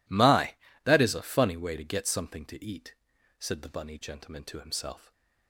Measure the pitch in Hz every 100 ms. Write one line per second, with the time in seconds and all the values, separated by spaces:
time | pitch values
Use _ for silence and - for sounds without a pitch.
0 | _ 95 123 117 143 - _ _ - 156
1 | 113 - - - 113 85 85 78 78 98
2 | - - 82 80 78 87 107 90 - _
3 | _ _ _ _ - 85 76 87 78 76
4 | - 71 - 78 - 78 78 - 69 -
5 | _ _ _ _